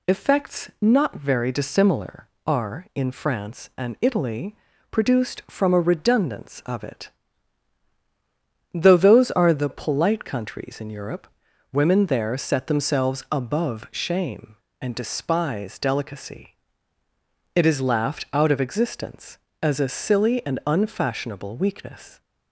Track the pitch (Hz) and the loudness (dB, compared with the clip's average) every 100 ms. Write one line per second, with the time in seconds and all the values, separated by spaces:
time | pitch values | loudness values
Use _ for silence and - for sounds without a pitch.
0 | - 190 - 285 285 - - _ 214 262 | 0 0 2 0 0 -14 -14 _ 4 4
1 | 294 - 139 127 123 127 139 - 196 123 | 2 -2 0 0 0 -2 -2 2 4 2
2 | 92 - - _ - 135 110 123 185 - | -6 -14 -20 _ -2 0 -2 -8 -8 -4
3 | 131 - 151 117 104 - - - 123 113 | -4 -2 -4 -2 -6 -12 -16 -8 -8 0
4 | 262 220 127 110 185 - _ _ _ - | 0 0 -4 -4 -8 -14 _ _ _ -2
5 | 214 254 254 - - - 185 180 165 165 | 2 2 0 -8 -18 -2 2 4 2 2
6 | - 247 165 104 - - - 120 - - | 2 0 0 -6 -12 -14 -8 -8 -8 -14
7 | - _ _ _ _ _ _ _ _ _ | -20 _ _ _ _ _ _ _ _ _
8 | _ _ _ _ _ _ _ 170 180 180 | _ _ _ _ _ _ _ 4 8 8
9 | 190 233 247 - 175 147 143 - - 139 | 10 8 6 4 4 4 -2 -2 -2 0
10 | 180 220 - 127 107 - - - 107 104 | 0 0 -4 -6 -6 -10 -12 -10 -10 -8
11 | 101 165 - _ _ _ _ 131 156 190 | -8 -10 -14 _ _ _ _ 0 4 4
12 | 196 123 110 127 - 131 - 147 - 139 | 4 2 0 -4 -2 -2 0 -2 0 0
13 | 131 131 - 147 120 151 165 110 - - | 0 -4 -6 -6 -2 -2 -2 -6 -10 -10
14 | - 175 160 98 - 107 _ _ 131 117 | -4 -2 -4 -8 -16 -20 _ _ -8 -6
15 | 117 - - 165 160 110 101 - 135 139 | -8 -8 -2 -2 -2 -6 -8 -4 -2 -2
16 | 139 147 - - - _ _ _ _ _ | -4 -12 -14 -16 -18 _ _ _ _ _
17 | _ _ _ _ _ - 160 139 131 113 | _ _ _ _ _ 2 2 2 0 0
18 | 117 - - 143 156 131 131 202 233 - | -2 -6 -4 0 2 2 0 -2 -4 -4
19 | - - - - _ _ 151 139 135 - | -12 -12 -20 -20 _ _ -2 0 -2 -4
20 | - 202 220 247 143 131 - 165 214 - | 0 2 2 0 -2 -4 0 0 -2 -2
21 | 135 - 120 98 101 120 196 - - - | -4 -4 -10 -8 -10 -2 -4 -4 -16 -16
22 | - - _ _ _ | -20 -20 _ _ _